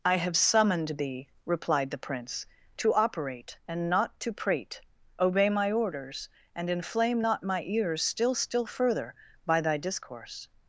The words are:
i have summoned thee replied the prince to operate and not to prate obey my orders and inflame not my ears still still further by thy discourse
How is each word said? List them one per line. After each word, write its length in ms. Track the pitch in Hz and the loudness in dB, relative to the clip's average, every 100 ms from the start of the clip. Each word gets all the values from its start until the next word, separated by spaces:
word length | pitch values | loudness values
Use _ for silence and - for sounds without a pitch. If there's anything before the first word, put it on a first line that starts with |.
i 140 | 185 180 | 2 2
have 180 | 175 | 2
summoned 600 | 165 - 220 214 175 156 147 | 2 4 6 4 2 0 -2
thee 320 | 139 127 139 _ | -4 -4 -10 _
replied 460 | - 170 - 147 135 | -4 -2 2 0 0
the 60 | 139 | -4
prince 500 | - 131 120 - - - - - | -4 -6 -6 -10 -12 -20 -20 -2
to 140 | 220 | 2
operate 680 | 202 226 175 139 123 - - - | 4 2 0 -6 -8 -14 -16 -6
and 200 | 170 170 | -4 2
not 320 | 180 233 - | 2 0 -4
to 120 | 240 | -8
prate 480 | 202 208 156 101 - - _ - - | -4 0 0 -2 -16 -18 _ -20 0
obey 280 | 185 190 202 | 2 4 4
my 240 | 208 202 | 4 2
orders 560 | 220 220 147 131 - - _ _ | 2 0 -4 -10 -10 -12 _ _
and 160 | - 175 | -6 -2
inflame 500 | 175 175 226 233 240 | -2 -2 0 2 2
not 240 | 226 220 | 2 0
my 200 | 190 185 | 0 -2
ears 380 | - 220 190 160 | 0 0 0 0
still 320 | - - 240 | -2 0 0
still 320 | 254 - 240 226 | 0 -2 -2 -4
further 480 | - 254 185 120 - - - - | 0 2 2 -4 -12 -20 -10 0
by 140 | 165 | 2
thy 160 | 156 151 | 2 0
discourse 720 | 170 185 - 120 110 - - _ | -2 -6 -10 -14 -14 -16 -16 _